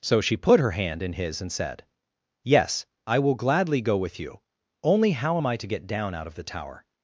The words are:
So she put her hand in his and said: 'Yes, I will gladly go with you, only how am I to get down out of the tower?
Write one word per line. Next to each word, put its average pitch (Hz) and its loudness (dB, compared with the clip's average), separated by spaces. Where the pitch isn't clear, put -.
So 117 2
she 107 0
put 190 6
her 127 2
hand 85 -4
in 90 -4
his 85 -4
and 92 -8
said: 69 -6
'Yes, 123 2
I 117 2
will 139 2
gladly 143 0
go 107 2
with 92 -4
you, 78 -10
only 208 4
how 151 -2
am 156 0
I 120 -2
to 101 -10
get 95 -6
down 104 -4
out 80 -8
of 80 -14
the 85 -12
tower? 71 -12